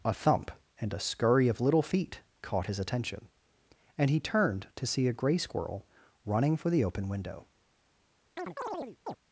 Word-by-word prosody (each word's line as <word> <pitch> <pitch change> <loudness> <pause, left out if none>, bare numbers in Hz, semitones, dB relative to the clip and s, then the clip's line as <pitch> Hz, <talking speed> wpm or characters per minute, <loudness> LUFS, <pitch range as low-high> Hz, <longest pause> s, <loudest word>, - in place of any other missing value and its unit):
A - - +1
thump - - +2 0.3
and - - -4
a - - -5
scurry 120 +2 +4
of 110 - -1
little 145 +6 +5
feet 175 +4 -2 0.2
caught - - -3
his 100 -1 -3
attention, 120 +4 -4 0.7
and 140 -1 +4
he 155 +2 +3
turned 190 - +1
to 130 - -6
see 130 +1 +2
a 120 - +1
Gray 140 +8 +2
Squirrel 170 - -5 0.4
running 125 +10 +3
for 170 +2 -1
the 160 -8 +4
open 95 +2 -4
window. 100 -2 -7
130 Hz, 155 wpm, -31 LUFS, 105-155 Hz, 0.7 s, little